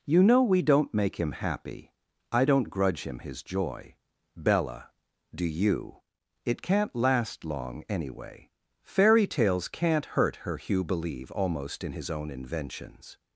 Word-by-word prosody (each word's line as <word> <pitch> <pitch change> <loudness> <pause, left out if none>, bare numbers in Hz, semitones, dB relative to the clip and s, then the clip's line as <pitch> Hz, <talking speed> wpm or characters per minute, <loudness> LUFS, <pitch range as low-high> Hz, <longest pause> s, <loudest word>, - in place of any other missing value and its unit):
You 170 +5 +6
know 240 +5 +8
we 190 -7 +4
don't 145 -4 +4
make 105 -2 0
him 80 -3 -1
happy. - - -6 0.4
I 120 +2 +4
don't 135 -4 +3
grudge 95 -6 0
him - - -8
his - - -9
joy, 95 -2 -5 0.4
Bella, - - 0 0.4
do 90 - -3
you? 85 +6 -1 0.5
It 120 - -1
can't 205 -3 +1
last 120 -5 +1
long, 70 -2 -6
anyway. 80 -11 -7 0.3
Fairy 215 +1 +5
tales 95 - +1
can't 160 -3 0
hurt - - +1
her - - -5
Hugh 95 -1 -1
believe 80 -7 -4
almost 80 -8 -3
in - - -5
his - - -7
own 75 -1 -5
inventions. 70 +2 -9
95 Hz, 150 wpm, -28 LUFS, -, 0.5 s, know